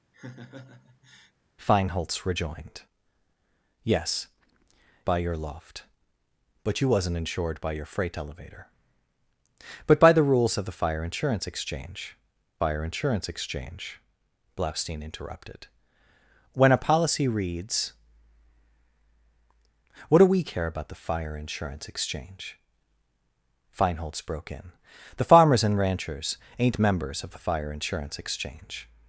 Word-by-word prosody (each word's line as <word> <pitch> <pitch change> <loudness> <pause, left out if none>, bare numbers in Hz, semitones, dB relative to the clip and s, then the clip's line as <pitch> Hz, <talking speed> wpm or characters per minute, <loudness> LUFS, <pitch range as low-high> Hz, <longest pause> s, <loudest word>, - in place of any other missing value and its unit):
Feinholz 95 -5 +1
rejoined: 85 -4 -6 1.0
"Yes, - - 0 0.8
by 90 - +1
your 85 -1 -3
loft, 75 -2 -12 0.8
but 105 -1 -2
you 135 - +2
wasn't 90 -7 +1
insured 80 -1 -4
by 80 - -5
your 75 -1 -7
freight - - -5
elevator." 75 -1 -13 1.2
"But 155 -1 +7
by 165 0 +11
the 160 -1 +5
rules 125 -6 +3
of 100 - -3
the 90 - -10
Fire 80 -1 -2
Insurance 85 - -3
Exchange - - -8 0.4
Fire 75 -1 -2
Insurance 105 - -3
Exchange," - - -8 0.5
Blaustein 80 0 -3
interrupted, 80 +1 -13 0.9
"when 135 +1 +7
a 130 - +6
policy 155 -2 +3
reads" 95 -3 -2 2.2
"What 160 - +8
do 195 - +12
we 185 -3 +3
care 85 -9 -4
about 80 -2 -8
the - - -15
Fire 80 -2 -5
Insurance 75 0 -9
Exchange?" 95 0 -7 1.2
Feinholz 80 -5 -1
broke - - -9
in. 90 - -15 0.5
"The - - -1
Farmers 155 -10 +9
and 105 -1 +2
Ranchers' 95 -2 -2 0.2
ain't 125 -3 +2
members 100 -6 0
of - - -14
the - - -17
Fire 75 -1 -4
Insurance 75 -1 -5
Exchange. - - -8
90 Hz, 115 wpm, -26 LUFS, 80-120 Hz, 2.2 s, do